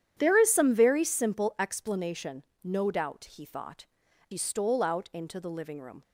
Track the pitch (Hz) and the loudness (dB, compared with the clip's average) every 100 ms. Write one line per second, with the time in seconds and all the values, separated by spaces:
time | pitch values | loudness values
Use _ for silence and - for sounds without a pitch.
0 | _ _ 294 415 440 - 277 220 233 294 | _ _ 4 6 6 4 4 6 6 6
1 | 330 - 226 202 208 - 196 - 220 190 | 0 0 -2 0 -4 -2 -6 -4 -6 -4
2 | 170 170 156 135 _ _ 180 190 202 180 | -4 -6 -10 -12 _ _ -4 0 0 0
3 | 151 - - - 147 135 - - - _ | -4 -8 -18 -18 -12 -12 -12 -16 -20 _
4 | _ _ _ 190 - - 208 254 170 170 | _ _ _ -8 -6 -2 0 0 0 -2
5 | - 170 165 185 175 165 156 147 127 101 | -6 -12 -10 -10 -8 -10 -10 -12 -14 -18
6 | _ | _